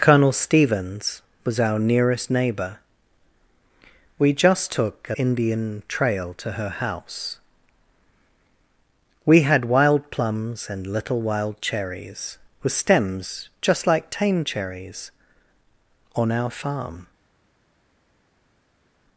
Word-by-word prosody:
Colonel 140 -3 +8
Stevens 105 - +1 0.2
was 125 -1 -2
our 110 -2 +2
nearest 120 +3 +2
neighbor. 120 -8 -1 1.4
We 145 0 +4
just 185 +5 +4
took 110 -4 -3
a - - -2
Indian 115 -5 -1
trail 95 -6 -1
to - - -6
her - - -5
house. - - -6 1.9
We 160 +2 +9
had 140 -4 +4
wild 145 +3 +4
plums 110 -1 -4
and 95 -1 -7
little 110 +4 -3
wild 105 -1 -3
cherries 95 -5 -6 0.3
with - - 0
stems 95 -1 +1
just - - +1
like 160 -1 +2
tame 195 -6 0
cherries, 95 -4 -7 1.0
on 115 -1 +1
our 120 +1 -1
farm. 115 - -7
115 Hz, 100 wpm, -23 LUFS, 105-140 Hz, 1.9 s, We